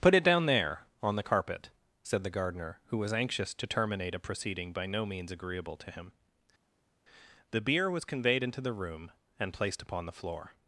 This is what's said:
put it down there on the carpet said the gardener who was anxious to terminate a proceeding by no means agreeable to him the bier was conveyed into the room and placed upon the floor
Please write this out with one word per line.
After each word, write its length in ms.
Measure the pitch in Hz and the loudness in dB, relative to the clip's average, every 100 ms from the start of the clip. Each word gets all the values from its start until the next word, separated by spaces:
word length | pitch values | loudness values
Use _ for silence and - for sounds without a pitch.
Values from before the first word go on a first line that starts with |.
put 140 | 185 | 8
it 80 | 185 | 8
down 240 | 175 175 160 | 6 6 6
there 400 | 123 78 76 - _ | 4 4 -4 -10 _
on 140 | 104 104 | 0 0
the 80 | |
carpet 460 | - 101 - 90 - _ _ _ | 2 2 2 -8 -10 _ _ _
said 180 | - 104 | -2 -2
the 80 | 95 | 0
gardener 480 | 98 92 87 82 - | -2 -2 -4 -8 -10
who 140 | _ 110 | _ -2
was 140 | 104 | 0
anxious 400 | 110 123 - 95 | 0 -2 -2 -4
to 120 | - 123 | -6 -4
terminate 480 | - 110 101 90 | 0 0 -2 -4
a 60 | 90 | -4
proceeding 520 | - 98 107 92 87 | -6 -6 -4 -4 -6
by 140 | 87 95 | -6 -2
no 180 | 104 | -2
means 280 | 104 95 87 | -2 -4 -8
agreeable 440 | 90 92 90 85 78 | -8 -6 -6 -6 -10
to 140 | - | -12
him 220 | 92 90 _ _ _ _ _ _ _ _ _ _ - - - _ | -14 -16 _ _ _ _ _ _ _ _ _ _ -20 -20 -20 _
the 100 | 113 | -2
bier 300 | 110 160 190 | 2 2 2
was 160 | 175 - | -2 -4
conveyed 360 | 135 120 127 | 0 4 4
into 200 | 123 120 | 2 -2
the 100 | 127 | -4
room 400 | 107 87 80 107 _ _ _ | -4 -6 -6 -12 _ _ _
and 140 | 95 | -4
placed 300 | - 101 - | 0 -2 -2
upon 240 | - 90 85 | -6 -4 -4
the 120 | - | -8
floor 340 | 90 80 - _ | -6 -6 -10 _